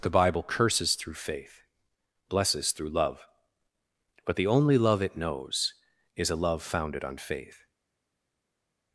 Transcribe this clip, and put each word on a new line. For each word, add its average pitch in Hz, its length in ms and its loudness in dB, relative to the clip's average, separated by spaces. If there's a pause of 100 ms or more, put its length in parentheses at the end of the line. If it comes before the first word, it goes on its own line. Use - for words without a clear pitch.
The - 80 -2
Bible 87 320 4
curses - 540 0
through - 180 -12
faith, - 480 -10 (640)
blesses 92 440 0
through 78 180 -6
love. 76 380 0 (960)
But 90 100 -2
the 92 120 0
only 139 320 4
love 110 240 4
it - 120 -4
knows 76 600 -6 (400)
is 85 160 -2
a 82 40 0
love 82 280 0
founded 78 400 -4
on 67 160 -10
faith. - 480 -10 (1300)